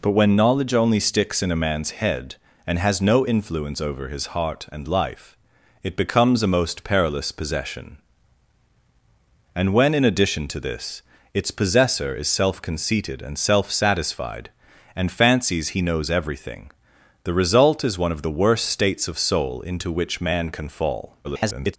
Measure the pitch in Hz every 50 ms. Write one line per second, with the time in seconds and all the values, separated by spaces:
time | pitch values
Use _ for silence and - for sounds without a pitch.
0 | - 104 98 104 104 104 101 104 107 120 131 139 139 123 127 117 113 113 113 104
1 | - - - 104 98 - - - 101 90 85 82 80 78 78 76 78 - - -
2 | 110 101 76 64 64 65 - _ _ _ _ _ _ - 87 87 90 104 98 92
3 | 98 101 113 135 131 123 117 110 98 - 82 78 73 73 73 - 80 73 69 65
4 | 67 65 73 69 - - - 87 82 80 73 - - - - 76 69 73 90 95
5 | 80 62 - - - - _ _ _ _ _ _ _ _ _ _ - 95 90 -
6 | 95 - - 120 120 123 127 110 110 98 92 87 87 82 - - _ - 101 98
7 | 87 78 71 71 - - - - 80 71 80 71 67 - - 64 - - 71 -
8 | _ _ _ _ _ _ _ _ _ _ _ _ _ _ _ _ _ _ _ _
9 | _ _ _ _ _ _ _ _ _ _ _ 87 95 98 98 113 131 147 156 147
10 | 135 117 90 90 98 - - 85 73 71 - 78 65 67 60 53 - - - -
11 | _ _ _ _ _ _ _ 101 - - - - 104 92 87 120 131 123 - -
12 | 73 67 65 62 76 - - - 98 95 90 - - - 80 78 - - 110 104
13 | - - 67 65 - 71 73 - - - 104 101 98 - - - 107 104 101 87
14 | 87 - - - 67 58 53 58 60 - _ _ _ _ _ - _ _ _ 95
15 | 92 90 - - 117 120 127 127 123 - 92 82 76 - - 98 90 85 85 80
16 | 76 73 82 90 78 78 71 65 - - 57 50 50 - _ _ _ _ _ _
17 | _ _ _ _ _ 92 85 90 92 85 98 123 139 156 156 - - 123 95 90
18 | 87 85 82 76 76 82 76 76 95 110 117 113 - - - - 104 98 95 -
19 | - - 80 - - - 98 85 69 65 62 62 - 87 90 85 - 90 82 85
20 | 85 - - - 87 85 87 87 85 80 - - 76 76 - - 80 76 64 53
21 | - - _ _ _ 73 69 - - 110 - 65 71 98 -